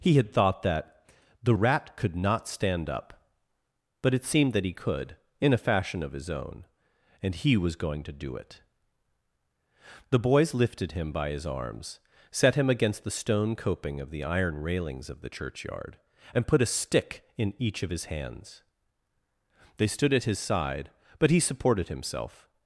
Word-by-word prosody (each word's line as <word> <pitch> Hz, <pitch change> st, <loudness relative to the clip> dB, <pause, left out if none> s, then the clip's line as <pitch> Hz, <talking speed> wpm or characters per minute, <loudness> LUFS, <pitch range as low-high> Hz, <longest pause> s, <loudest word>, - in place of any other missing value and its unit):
He 175 Hz, -4 st, +6 dB
had 125 Hz, -7 st, +4 dB
thought 95 Hz, -1 st, +4 dB
that -, -, -2 dB, 0.4 s
The -, -, +5 dB
Rat -, -, +3 dB
could -, -, -2 dB
not 100 Hz, +6 st, 0 dB
stand 90 Hz, -6 st, -1 dB
up, -, -, -8 dB, 0.7 s
but 130 Hz, 0 st, +3 dB
it 130 Hz, 0 st, 0 dB
seemed 135 Hz, 0 st, +4 dB
that 100 Hz, -3 st, +1 dB
he 95 Hz, -, -2 dB
could, -, -, -5 dB, 0.2 s
in 145 Hz, 0 st, +6 dB
a 120 Hz, -, +5 dB
fashion 95 Hz, -4 st, 0 dB
of 70 Hz, -, -8 dB
his 70 Hz, -1 st, -9 dB
own, -, -, -8 dB, 0.5 s
and 95 Hz, -1 st, -2 dB
he 120 Hz, -, +4 dB
was 85 Hz, -5 st, 0 dB
going 75 Hz, -4 st, -5 dB
to 85 Hz, -, -11 dB
do 70 Hz, -3 st, -9 dB
it. -, -, -15 dB, 1.5 s
The 130 Hz, -, +5 dB
boys 140 Hz, +5 st, +5 dB
lifted 115 Hz, -8 st, 0 dB
him 80 Hz, -3 st, -5 dB
by 75 Hz, -1 st, -3 dB
his 75 Hz, -1 st, -6 dB
arms, 60 Hz, -2 st, -7 dB, 0.3 s
set 130 Hz, -2 st, +5 dB
him 140 Hz, -2 st, +3 dB
against 115 Hz, -4 st, +1 dB
the 105 Hz, -, -6 dB
stone 110 Hz, +1 st, 0 dB
coping 70 Hz, -8 st, -4 dB
of 70 Hz, +2 st, -11 dB
the 75 Hz, -2 st, -7 dB
iron 85 Hz, +1 st, -1 dB
railings 75 Hz, -5 st, -5 dB
of -, -, -13 dB
the -, -, -11 dB
churchyard, -, -, -10 dB, 0.3 s
and -, -, +1 dB
put -, -, +5 dB
a -, -, +4 dB
stick -, -, +1 dB
in 105 Hz, -3 st, -2 dB
each 110 Hz, -4 st, -2 dB
of 100 Hz, -, -3 dB
his 85 Hz, -2 st, -4 dB
hands. 70 Hz, -6 st, -10 dB, 1.2 s
They 105 Hz, -, +4 dB
stood 145 Hz, +7 st, +2 dB
at 130 Hz, -3 st, +4 dB
his 105 Hz, -4 st, 0 dB
side, 70 Hz, -4 st, -2 dB, 0.3 s
but 155 Hz, -1 st, +6 dB
he 175 Hz, 0 st, +7 dB
supported 120 Hz, -, +2 dB
himself. 65 Hz, -, -7 dB
95 Hz, 175 wpm, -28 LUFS, 75-125 Hz, 1.5 s, he